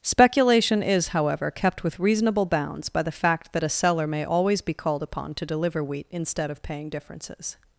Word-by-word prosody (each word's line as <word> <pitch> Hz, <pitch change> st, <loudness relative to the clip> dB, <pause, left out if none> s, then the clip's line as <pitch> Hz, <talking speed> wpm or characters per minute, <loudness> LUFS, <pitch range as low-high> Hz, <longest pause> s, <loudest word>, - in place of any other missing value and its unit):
Speculation 245 Hz, -4 st, +6 dB
is, 190 Hz, -4 st, +1 dB
however, 150 Hz, -3 st, -1 dB
kept 185 Hz, -1 st, -1 dB
with 165 Hz, -1 st, -4 dB
reasonable 215 Hz, +1 st, +2 dB
bounds 165 Hz, -5 st, -3 dB
by -, -, -1 dB
the 165 Hz, -, -4 dB
fact 165 Hz, +1 st, 0 dB
that 165 Hz, -, -1 dB
a 155 Hz, -, -1 dB
seller 165 Hz, -2 st, +2 dB
may 150 Hz, 0 st, -3 dB
always 190 Hz, +3 st, +1 dB
be 165 Hz, -, -4 dB
called 155 Hz, -1 st, -3 dB
upon 150 Hz, 0 st, -8 dB
to 170 Hz, -, -6 dB
deliver 160 Hz, 0 st, -2 dB
wheat 140 Hz, 0 st, -7 dB
instead 165 Hz, -3 st, -4 dB
of 145 Hz, -1 st, -10 dB
paying 150 Hz, -1 st, -9 dB
differences. 150 Hz, -1 st, -10 dB
165 Hz, 195 wpm, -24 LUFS, 155-195 Hz, -, Speculation